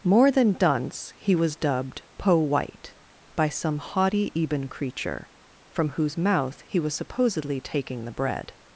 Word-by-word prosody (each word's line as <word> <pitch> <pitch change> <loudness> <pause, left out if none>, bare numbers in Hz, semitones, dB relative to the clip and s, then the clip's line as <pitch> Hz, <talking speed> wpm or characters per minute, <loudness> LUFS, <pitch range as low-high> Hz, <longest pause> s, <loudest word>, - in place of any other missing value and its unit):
More 225 +9 +7
than 250 -6 +5
dunce 150 -10 0
he 195 -2 +2
was 165 -2 +1
dubbed 130 -4 -2
"Po' 180 -4 +4
white!" 145 -2 -2 0.4
by 155 -1 +3
some 150 0 -2
haughty 190 +7 +1
ebon 150 -4 -1
creature 130 -1 -6 0.4
from 160 -2 0
whose 150 +2 -2
mouth 170 -7 +1
he 180 - 0
was 155 -2 -1
supposedly 155 - -1
taking 130 -5 -5
the 120 - -8
bread. 135 +3 -3
155 Hz, 150 wpm, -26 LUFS, 140-190 Hz, 0.4 s, More